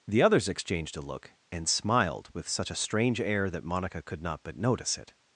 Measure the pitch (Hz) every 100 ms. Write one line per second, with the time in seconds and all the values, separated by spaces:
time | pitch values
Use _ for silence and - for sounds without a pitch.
0 | - 107 202 196 98 85 - 87 76 80
1 | 71 69 - _ _ 85 82 - 104 120
2 | 90 55 - 87 - - 92 - - 107
3 | 123 117 101 104 98 82 82 90 90 85
4 | - 76 85 76 82 76 117 113 - -
5 | - _ _